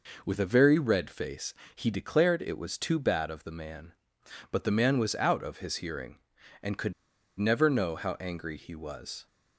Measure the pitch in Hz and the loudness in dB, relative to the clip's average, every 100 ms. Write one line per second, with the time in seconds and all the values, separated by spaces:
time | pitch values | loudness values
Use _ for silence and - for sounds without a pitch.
0 | - - - 95 92 120 143 160 127 95 | -18 -10 -6 -2 4 8 8 8 4 2
1 | 73 - 71 69 - - - - 117 95 | 0 -8 -8 -6 -10 -12 -20 -2 -2 -2
2 | - 147 175 170 - 82 87 - - 160 | 0 4 4 2 -4 -6 -8 -8 -2 0
3 | 127 85 78 80 - 82 78 78 85 _ | 2 0 -2 -8 -10 -10 -10 -12 -16 _
4 | _ _ - - - 98 - 104 123 139 | _ _ -20 -20 -6 -2 0 2 4 2
5 | 110 - 151 170 73 - 92 - 85 73 | 0 0 0 0 -4 -8 -8 -6 -6 -8
6 | 62 - _ _ - - 104 101 107 - | -10 -16 _ _ -20 -10 -6 -4 -4 -6
7 | _ _ _ - 107 117 151 127 90 80 | _ _ _ -2 2 4 4 4 0 -2
8 | 101 - 92 85 80 76 - 80 76 69 | -4 -4 -6 -6 -8 -10 -12 -12 -10 -10
9 | 58 - - _ _ | -12 -14 -16 _ _